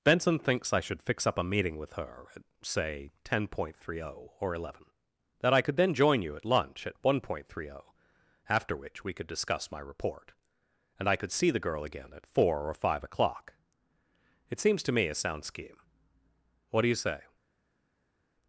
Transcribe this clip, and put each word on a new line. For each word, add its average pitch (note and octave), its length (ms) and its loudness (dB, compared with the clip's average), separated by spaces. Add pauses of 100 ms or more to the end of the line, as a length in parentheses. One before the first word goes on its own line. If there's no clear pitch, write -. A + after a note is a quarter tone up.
Benson E3 360 6
thinks - 340 0
I G2 60 4
should - 220 -4
fix - 260 -2
up G#2+ 100 0
a F2 60 0
meeting F2+ 340 0
with D2+ 160 -10
her B1 420 -10
at - 60 -16 (220)
say D2 480 -6 (120)
ten G#2+ 240 -2
point E2 280 -4
three E2 240 -8
zero D2 400 -10
or F#2 160 -2
eleven, E2+ 300 -10 (560)
that B2+ 100 4
I C3 80 8
could C#3 160 0
then F3 180 4
join C3+ 280 6
you D2+ 160 -6
at - 80 -14
lunch A2 400 0
at - 160 -8
one C3+ 180 4
point D2+ 300 -8
three D#2+ 160 -10
zero, C#2+ 280 -16 (540)
after G#2 300 2
which C#2 260 -14
we F#2+ 80 -4
could D#2+ 160 -8
discuss - 420 -4
my D#2 100 -8
report, - 520 -8 (680)
and G2 120 0
I G2 80 4
could F#2+ 140 -6
see F3 180 4
the A#2 100 0
girl D#2 240 -2
again D2 320 -12
at - 100 -18
four D#2 440 2
or D#2 40 -4
five D#2 300 0
o'clock. - 520 -2 (920)
It A#2+ 100 -6
seems G#3 240 4
to C3 100 2
me G#2+ 140 4
a D2+ 60 -4
sound D#2 300 -4
scheme. - 320 -14 (960)
What A2+ 120 2
do A#2+ 60 4
you A#2+ 80 4
say?" - 340 -4 (1200)